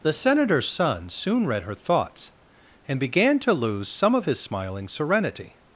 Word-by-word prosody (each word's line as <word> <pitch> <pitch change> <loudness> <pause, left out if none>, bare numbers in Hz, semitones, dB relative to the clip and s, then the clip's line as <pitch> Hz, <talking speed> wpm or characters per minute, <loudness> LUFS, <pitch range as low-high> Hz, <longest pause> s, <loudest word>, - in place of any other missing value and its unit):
The 155 -1 +2
senator's 275 - +3
son 115 - -1
soon 215 - -1
read 105 - -2
her 105 0 -9
thoughts - - -2 0.6
and 135 - -3
began 185 - +3
to 250 -4 +2
lose 105 - -3
some 200 - +3
of 250 - 0
his - - 0
smiling 95 0 -6
serenity. 180 - -2
155 Hz, 165 wpm, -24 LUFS, -, 0.6 s, senator's